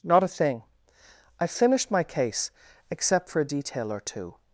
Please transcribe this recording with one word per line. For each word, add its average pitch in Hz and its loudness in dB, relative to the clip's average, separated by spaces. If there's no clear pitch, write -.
"Not 175 6
a 185 0
thing. 139 0
I've 175 -2
finished 254 2
my 185 0
case, - -4
except 180 0
for - -2
a 147 0
detail 135 -6
or 101 -6
two. 90 -10